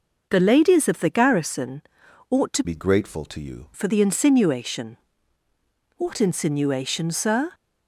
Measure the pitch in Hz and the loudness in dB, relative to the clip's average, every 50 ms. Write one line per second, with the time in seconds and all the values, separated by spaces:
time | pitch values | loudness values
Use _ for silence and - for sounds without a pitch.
0 | _ _ _ _ _ _ - 185 180 202 240 294 320 381 370 320 - - 190 - | _ _ _ _ _ _ 0 2 4 6 6 6 6 6 4 4 2 0 -2 0
1 | - 170 _ 233 240 277 254 180 147 - - - 127 123 131 151 _ _ _ _ | -2 -2 _ 2 2 2 2 0 -2 -4 -8 -8 -8 -8 -10 -14 _ _ _ _
2 | _ _ _ _ _ _ 254 262 262 - - - - 85 82 76 - 92 98 101 | _ _ _ _ _ _ -2 -2 -2 -2 -4 -6 -4 -4 -6 -4 0 2 2 2
3 | 101 - - 80 73 - - 80 71 67 64 60 - _ _ - - 185 214 208 | 2 -4 -10 -12 -12 -10 -12 -12 -10 -10 -12 -14 -16 _ _ -6 -4 -2 2 2
4 | 208 196 190 - - 294 277 254 214 165 135 123 120 - - - 120 110 110 _ | 2 0 0 0 2 4 4 4 4 2 0 -2 -6 -10 -10 -10 -10 -12 -14 _
5 | _ _ _ _ _ _ _ _ _ _ _ _ _ _ _ _ _ _ _ _ | _ _ _ _ _ _ _ _ _ _ _ _ _ _ _ _ _ _ _ _
6 | 349 349 - - 220 185 - - - 160 147 143 143 139 135 131 135 - - - | -8 -8 -2 0 0 0 0 -2 -4 -2 -2 0 -2 -2 -2 -4 -6 -6 -6 -4
7 | 160 165 160 - - 220 214 240 294 349 - _ _ _ _ _ _ | -4 -4 -4 -4 -2 -2 -2 -2 -4 -6 -10 _ _ _ _ _ _